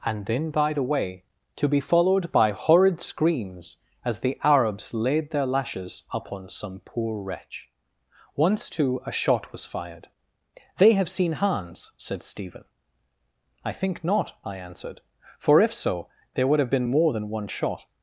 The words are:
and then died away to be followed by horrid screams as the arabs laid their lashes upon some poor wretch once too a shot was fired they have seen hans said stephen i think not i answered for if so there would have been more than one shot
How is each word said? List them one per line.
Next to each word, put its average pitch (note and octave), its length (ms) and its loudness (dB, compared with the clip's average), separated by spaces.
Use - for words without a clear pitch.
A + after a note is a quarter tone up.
and G#2+ 200 -4
then C#3 240 -2
died D3+ 300 0
away B2 440 -2
to - 120 0
be C#3+ 120 2
followed F3 520 2
by A2 180 4
horrid F3 500 4
screams G#2+ 760 -2
as A#2+ 180 -2
the - 200 -2
arabs A#2+ 540 2
laid C#3+ 340 0
their C#3+ 160 -2
lashes B2+ 680 -4
upon G2 380 -6
some F#2+ 300 -8
poor A2+ 420 -4
wretch - 480 -10
once F#3+ 320 0
too B2+ 380 0
a C3 60 -6
shot - 400 0
was - 120 -8
fired E2+ 440 -10
they G#3+ 140 8
have F#3+ 160 0
seen F3 240 0
hans A#2+ 640 -2
said - 260 -4
stephen - 420 -6
i - 100 -4
think - 300 -4
not F#3 300 0
i G2 140 -8
answered F2+ 440 -10
for D3+ 240 6
if A3 100 2
so - 360 -2
there C3 140 0
would D3 120 4
have B2+ 120 0
been B2 180 0
more D3 240 2
than G#2+ 160 -2
one G#2 220 -4
shot - 360 -4